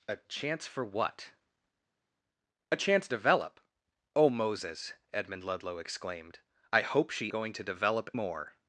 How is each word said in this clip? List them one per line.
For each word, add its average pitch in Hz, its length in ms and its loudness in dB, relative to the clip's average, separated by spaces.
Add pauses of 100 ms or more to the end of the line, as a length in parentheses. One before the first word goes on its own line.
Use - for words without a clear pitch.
"A 104 80 -2 (120)
chance 151 380 -4
for - 180 -4
what?" 104 500 -2 (1400)
"A - 60 4
chance - 320 4
develop." 120 520 2 (560)
"Oh 151 140 8
Moses!" 107 640 -2 (180)
Edmund 95 320 -6
Ludlow 90 360 -4
exclaimed. 85 580 -10 (360)
"I 110 80 6
hope 147 300 2
she 107 220 -4
going 110 240 -4
to 101 180 -8
develop 104 420 2
more!" 87 460 -4 (120)